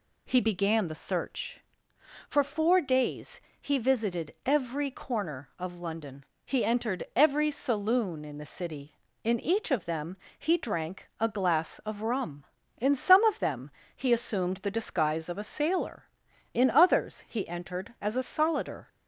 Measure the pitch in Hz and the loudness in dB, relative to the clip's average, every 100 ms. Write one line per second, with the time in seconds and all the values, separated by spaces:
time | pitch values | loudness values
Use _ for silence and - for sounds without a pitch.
0 | _ _ - 254 220 190 196 220 175 156 | _ _ 0 2 2 0 0 2 0 -6
1 | - 180 123 - - - _ _ _ _ | -4 -2 -2 -8 -12 -14 _ _ _ _
2 | - - - 294 277 - 320 370 269 262 | -20 -20 -2 -2 0 0 4 4 4 2
3 | 226 131 123 - _ _ - 277 226 254 | 2 -2 -12 -18 _ _ -2 0 2 2
4 | 214 175 151 - - 294 247 269 285 - | 0 -4 -6 -6 0 0 0 -4 -4 -6
5 | - 233 180 135 143 _ 180 175 175 160 | -4 -4 -2 -6 -10 _ -8 -6 -6 -6
6 | 147 139 - _ - 269 214 240 233 180 | -8 -12 -16 _ -2 0 2 0 0 -4
7 | - - 294 277 302 - - 214 202 247 | -2 4 4 4 -2 -2 -2 -2 2 0
8 | 202 156 151 147 147 - 175 147 139 _ | 0 -6 -8 -8 -10 -6 -6 -6 -10 _
9 | _ _ 220 233 - 392 - 226 - 160 | _ _ -2 0 2 0 0 -2 -2 -4
10 | 156 185 - _ - 339 240 175 160 190 | -4 -10 -18 _ 0 0 0 -2 -4 -8
11 | - _ 226 208 185 160 165 - - 208 | -18 _ -2 2 2 2 0 -8 -8 -4
12 | 220 262 208 143 - _ _ _ 269 277 | -2 -2 -4 -8 -16 _ _ _ 0 0
13 | - 381 453 - 170 123 139 - - _ | 6 6 6 2 -2 -2 -10 -16 -20 _
14 | 262 226 - 196 180 185 202 220 - - | 2 2 2 0 0 -2 -2 -4 -4 0
15 | 151 160 160 175 214 - 302 370 240 - | 0 0 -4 -8 -8 -2 0 0 -2 -8
16 | _ _ _ _ _ - 254 277 370 208 | _ _ _ _ _ 2 4 6 6 4
17 | 92 - - 226 - 175 180 180 196 - | 0 -14 -8 -6 -4 -6 -6 -8 -8 -6
18 | 208 233 254 - 311 302 165 95 110 _ | -4 -4 -6 -2 0 0 -4 -10 -14 _